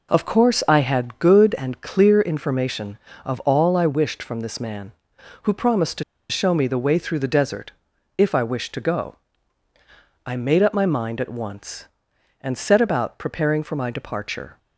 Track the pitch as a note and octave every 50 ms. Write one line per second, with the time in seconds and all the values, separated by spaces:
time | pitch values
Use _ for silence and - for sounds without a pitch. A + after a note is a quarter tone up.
0 | _ _ E3 D#3+ - - - A3+ A#3 B3 A#3 - - - D#3 D3+ C3+ A#2+ C#3 B2+
1 | B2 B2 - _ - E3+ F#3+ G3+ G#3+ G#3+ - - C3+ B2+ B2+ _ - - - F#3+
2 | G3 G#3 G#3 G#3 - F3 D#3 D3 - C#3+ C3 C3 B2+ B2+ - - G#2+ G2+ G2+ _
3 | _ - - - - - C3 A#2 - C#3 C3+ D3 D#3+ F3+ F3+ F3+ F3 D#3 C3 D3+
4 | D3+ B2+ - _ - - A#2 A#2 A2+ A2 - - A#2+ A2+ G#2+ G2+ G2 G2+ - _
5 | _ _ _ _ - - - - _ G#3+ G3+ - - B3 A#3 G3+ E3 - - -
6 | D#3 _ _ _ _ - - - - F#3 F3 D#3+ C3+ B2 C3 B2+ A#2+ C#3 D#3 E3+
7 | - - E3+ D3+ C3+ C3 C3+ D3 C#3 - - G#2 G#2+ - _ _ _ _ _ _
8 | _ _ _ - G3+ F#3+ - C3+ A#2+ A2+ B2+ A#2 - - - D3+ A#2 D#3+ F3 C#3+
9 | F2 - - _ _ _ _ _ _ _ _ _ _ _ _ _ _ _ - _
10 | _ _ _ _ _ B2 B2 B2 A#2+ C3+ D3+ F3+ G3+ G#3 - G3+ G3 F#3 D3+ B2
11 | A2+ A2+ A#2 A2 B2+ - A#2+ A#2+ A2+ G2+ G#2 G2+ - - - - - _ _ _
12 | _ _ _ _ _ _ _ _ - C3+ B2+ - - - G3 G#3+ A#3+ G3 E3+ B2+
13 | A2+ - _ _ - D3 - - D#3 D3+ D3+ D3+ D3 - D#3+ C#3+ B2+ A#2+ A#2+ -
14 | - - A#2+ G#2 G#2 - - - C#2 - - _ _ _ _